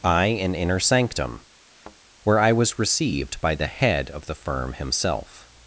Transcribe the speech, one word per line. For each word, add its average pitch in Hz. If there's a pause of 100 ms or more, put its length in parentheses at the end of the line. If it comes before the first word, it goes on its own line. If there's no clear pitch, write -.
I 87
an 95
inner 90
sanctum, 92 (840)
where 107
I 113
was 117
received 87
by 80
the 73
head 76
of 73
the 76
firm 65
himself. - (180)